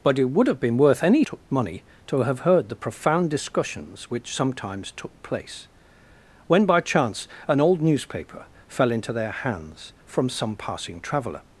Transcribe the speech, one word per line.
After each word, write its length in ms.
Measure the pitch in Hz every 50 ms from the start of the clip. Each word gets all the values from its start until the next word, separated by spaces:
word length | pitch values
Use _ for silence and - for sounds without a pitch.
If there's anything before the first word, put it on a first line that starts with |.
| _
But 140 | 143 135
it 80 | 139 131 127
would 160 | 139 185 254
have 120 | 277 165 -
been 180 | - 120 117
worth 260 | 123 143 147 135 - 156
any 200 | 175 233 320
took 280 | 277 - - - - _
money 320 | 139 131 113 87 85 - _ _ - - _
to 160 | - 151 135
have 180 | 117 131 131 127
heard 280 | - 170 185 170 123 107
the 80 | 117
profound 520 | - - 127 - - - 156 156 175 180 156
discussions 760 | 151 135 - - - 180 147 - - - 76 76 - - - -
which 240 | 120 117 - -
sometimes 600 | - - 135 131 127 - - 101 98 98 92 -
took 280 | - - - - _ _
place, 460 | - - 135 104 - - - - - _ _ _ _ _ _ _ _ _ - - _ _ _ - -
when 180 | - 165 190 214
by 160 | 185 175 175
chance 460 | 165 - - 165 135 110 98 - - - - - - -
an 120 | 147 135
old 200 | 147 170 185 160
newspaper 680 | 156 160 151 127 - - - 87 76 - - - - - - - - _
fell 240 | - - 135 120
into 200 | 117 113 104 -
their 200 | 117 117 110 107
hands 600 | 101 - - 139 107 85 78 78 78 - - - - _ _
from 220 | - - - 131 127
some 260 | - - 120 110
passing 480 | 104 - - - 95 87 - - 85 85
traveller. 420 | - - - 147 123 104 76 73 - _ _ _